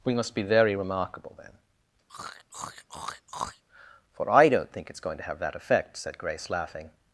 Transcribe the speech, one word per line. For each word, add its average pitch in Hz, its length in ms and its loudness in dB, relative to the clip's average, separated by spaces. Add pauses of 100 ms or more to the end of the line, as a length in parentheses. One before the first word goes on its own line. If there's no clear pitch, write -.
"We 127 120 0
must 117 180 -4
be 113 80 -2
very 107 340 6
remarkable, 95 640 -4
then, - 220 -20 (2500)
for - 160 -4
I 143 200 10
don't 107 220 2
think 90 200 -12
it's - 80 -16
going 78 180 -6
to - 60 -10
have 80 160 -8
that 85 160 -6
effect," - 420 0
said - 220 -10
Grace, 82 320 -6
laughing. 80 400 -6 (220)